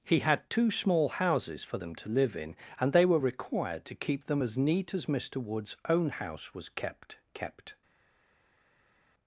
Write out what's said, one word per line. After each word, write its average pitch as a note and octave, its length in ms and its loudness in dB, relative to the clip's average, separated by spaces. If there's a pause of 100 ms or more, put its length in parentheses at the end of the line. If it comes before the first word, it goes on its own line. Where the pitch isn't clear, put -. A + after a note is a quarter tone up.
He E3 160 4
had D3 300 2
two A#3 220 4
small E3 380 2
houses D#3+ 540 0
for - 140 -6
them F2 220 -6
to - 120 -10
live A#2 280 2
in, D#2+ 180 -6 (240)
and C3+ 140 2
they F3 120 8
were F3 140 6
required B2+ 680 -2
to - 100 -12
keep - 300 -2
them C#3+ 180 0
as A2+ 160 -2
neat E3 360 0
as F3 140 -4
Mister C#3 320 -2
Wood's G#2+ 360 -6 (120)
own E3 220 2
house E2 440 -10
was E2+ 140 -10
kept - 480 -8 (160)
kept. - 440 -10 (1500)